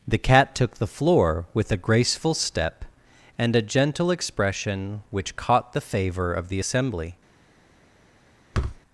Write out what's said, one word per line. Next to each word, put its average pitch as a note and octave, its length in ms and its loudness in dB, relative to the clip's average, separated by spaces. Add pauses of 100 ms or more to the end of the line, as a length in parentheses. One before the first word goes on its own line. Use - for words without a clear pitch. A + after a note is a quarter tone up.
The A2+ 100 0
cat C3+ 380 4
took - 220 -2
the A2 100 -2
floor F#2 640 2
with G#2+ 180 0
a - 60 0
graceful A#2+ 560 0
step - 520 -4 (520)
and A#2 180 0
a A#2 60 6
gentle C#3+ 480 0
expression G2+ 1000 -4
which - 240 -6
caught - 380 0
the D3 80 -2
favor F#2 520 -2
of F2+ 160 -6
the F#2+ 100 -4
assembly. F#2 580 -4 (1800)